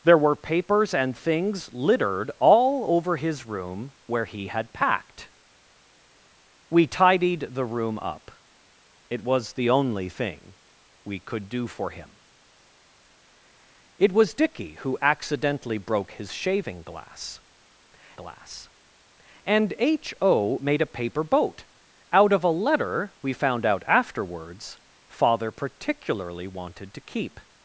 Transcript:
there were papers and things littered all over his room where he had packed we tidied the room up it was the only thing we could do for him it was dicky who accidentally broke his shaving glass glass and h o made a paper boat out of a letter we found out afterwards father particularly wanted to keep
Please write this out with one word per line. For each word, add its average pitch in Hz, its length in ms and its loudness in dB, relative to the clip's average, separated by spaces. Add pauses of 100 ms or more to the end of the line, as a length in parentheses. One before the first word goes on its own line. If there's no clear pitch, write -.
there 170 140 10
were 147 180 4
papers 190 580 0
and 131 220 0
things 175 560 -2
littered 123 680 0
all 226 560 4
over 170 220 0
his 143 280 -4
room 101 460 -6 (160)
where 117 180 0
he 101 220 -8
had 113 260 -4
packed - 560 -2 (1400)
we 170 160 6
tidied 180 680 2
the 131 120 -2
room 113 340 -2
up 78 320 -8 (760)
it 117 140 -6
was 123 300 -2
the 120 160 0
only 120 380 2
thing 90 480 -8 (480)
we 101 160 -8
could 101 300 -8
do 123 180 -4
for 98 220 -8
him - 240 -16 (1800)
it 185 160 4
was 214 200 4
dicky 98 420 -4
who - 260 -4
accidentally 143 760 -2
broke 104 340 -4
his 104 200 -12
shaving 185 500 -4
glass - 600 -14 (720)
glass - 580 -18 (720)
and 208 360 2
h 294 420 0
o 127 400 4
made 147 200 0
a - 120 -2
paper 123 300 -4
boat 202 420 0 (460)
out 202 220 6
of 180 100 2
a 180 60 4
letter 170 640 0 (100)
we 135 100 -2
found 123 320 -2
out 101 220 2
afterwards 92 880 -2 (320)
father 113 400 2
particularly 98 1000 -6
wanted 92 460 -12
to - 80 -14
keep - 380 -8 (240)